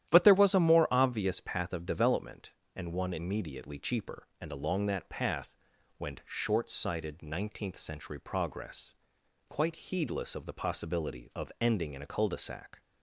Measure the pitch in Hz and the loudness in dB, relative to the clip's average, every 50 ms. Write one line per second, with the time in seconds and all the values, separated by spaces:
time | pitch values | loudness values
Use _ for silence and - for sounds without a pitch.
0 | _ _ - 175 - 214 196 185 202 190 - 185 170 160 165 165 160 - 123 127 | _ _ 6 10 10 10 10 10 6 6 6 4 6 8 8 6 6 4 4 4
1 | 135 127 120 113 95 95 90 - _ - - 92 90 - - 85 87 90 85 87 | 4 2 2 0 -2 0 -2 -2 _ -4 -4 -4 -2 -2 -4 -4 -2 -2 0 2
2 | 113 127 123 82 - 60 52 - - - _ _ _ _ _ - 87 85 82 92 | 4 2 2 0 -2 -8 -14 -14 -18 -20 _ _ _ _ _ -6 -6 -4 -2 -2
3 | 92 92 90 78 85 90 98 107 92 78 67 64 - - 73 71 - - 123 113 | -2 -2 -2 -4 -2 -2 -2 -2 -2 -4 -8 -8 -8 -8 -10 -6 -4 -2 -2 -2
4 | - - - - - _ _ _ - 76 73 69 71 78 90 98 101 101 101 92 | -2 -6 -12 -12 -14 _ _ _ -8 -8 -6 -4 -2 0 0 0 0 0 -2 -4
5 | - _ - - 131 107 82 71 - - _ _ _ _ _ _ _ _ _ _ | -6 _ -6 -4 -2 -2 -2 -4 -8 -12 _ _ _ _ _ _ _ _ _ _
6 | 82 76 69 - _ - - - - - 104 113 117 - - - - 101 85 82 | -8 -8 -8 -10 _ -12 -8 -6 -2 0 0 0 0 -2 -4 -2 -2 -2 -2 -2
7 | 78 78 76 - - 76 76 87 104 107 _ - 107 95 - - - - 78 76 | -4 -6 -10 -10 -8 -6 -4 -4 -4 -4 _ -6 -6 -6 -4 -6 -6 -6 -6 -8
8 | - - 78 71 _ - - 95 87 80 - - 58 - - - - - _ _ | -8 -8 -10 -10 _ -4 -2 -2 -2 -2 -4 -8 -12 -10 -12 -14 -14 -16 _ _
9 | _ _ _ _ _ _ _ _ _ _ - - 151 170 160 - - - 190 185 | _ _ _ _ _ _ _ _ _ _ -2 0 0 0 -2 -8 -8 -4 -2 -2
10 | 156 107 82 69 62 - - 78 76 80 - - - 90 85 - - 82 87 85 | -2 -2 -2 -4 -4 -4 -6 -6 -6 -8 -8 -4 -2 -2 -2 -2 -2 0 0 0
11 | 78 73 64 62 58 - _ - 78 - - _ - 120 113 92 85 73 69 67 | 0 -2 -6 -8 -14 -10 _ -8 -8 -8 -6 _ 2 2 2 2 0 -4 -6 -10
12 | 73 - - - 107 98 78 - - - - 50 - - - - _ _ _ _ | -10 -6 0 0 0 0 0 -4 -4 -6 -8 -10 -12 -18 -20 -20 _ _ _ _